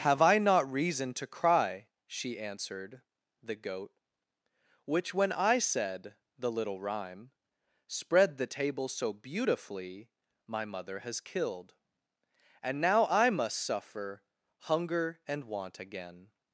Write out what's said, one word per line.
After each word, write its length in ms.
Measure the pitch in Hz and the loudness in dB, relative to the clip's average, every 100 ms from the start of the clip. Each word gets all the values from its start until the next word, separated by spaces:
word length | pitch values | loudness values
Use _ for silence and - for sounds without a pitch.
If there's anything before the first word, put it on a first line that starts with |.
'Have 180 | 151 139 | 4 6
I 200 | 160 214 | 8 8
not 280 | 208 180 135 | 6 6 4
reason 460 | 135 175 139 131 | 0 0 0 -4
to 140 | 123 135 | -6 -10
cry?' 600 | - 170 170 104 92 110 _ _ | 0 4 6 4 -2 -12 _ _
she 320 | - 127 101 | -8 -6 -6
answered, 640 | 107 101 - 95 98 135 _ _ _ _ | -8 -8 -8 -8 -10 -16 _ _ _ _
'the 120 | 117 107 | -10 -8
goat, 360 | 107 95 101 _ _ _ _ _ _ _ _ _ | -6 -6 -10 _ _ _ _ _ _ _ _ _
which 280 | - 160 175 | -2 -2 0
when 180 | 185 196 | 0 0
I 280 | - 202 247 | 2 2 2
said 560 | - 127 101 95 101 _ _ | 0 -2 -2 -6 -12 _ _
the 160 | _ 123 | _ -2
little 300 | 113 104 95 | -2 -4 -4
rhyme, 480 | 98 107 92 92 127 _ _ _ _ _ | -4 -4 -6 -12 -18 _ _ _ _ _
spread 520 | _ - - 175 190 135 | _ -10 4 6 6 2
the 100 | 127 | -4
table 400 | - 143 135 131 | 0 -2 -2 -6
so 260 | - 117 | -2 -4
beautifully, 960 | 104 127 190 247 127 - 98 92 95 117 _ _ _ - | -4 -8 -2 0 0 -2 -8 -8 -12 -16 _ _ _ -8
my 180 | 113 | -6
mother 360 | 107 95 92 98 | -6 -8 -8 -10
has 200 | 113 113 | -8 -10
killed, 540 | - 190 143 90 92 _ _ _ _ _ _ _ _ _ | -6 -4 -2 -4 -12 _ _ _ _ _ _ _ _ _
and 180 | 127 139 | -6 0
now 280 | 170 214 202 | 2 4 4
I 200 | 185 247 | 4 4
must 300 | 180 110 - | 2 -2 -4
suffer 680 | - 104 - 107 101 98 _ _ _ _ - | -2 -4 -4 -10 -8 -10 _ _ _ _ -2
hunger 480 | 160 170 170 165 165 - | -2 0 -2 -4 -8 -8
and 160 | 147 | -6
want 340 | 117 104 95 - | -6 -8 -8 -12
again. 540 | 95 95 87 87 101 _ _ | -12 -10 -10 -14 -20 _ _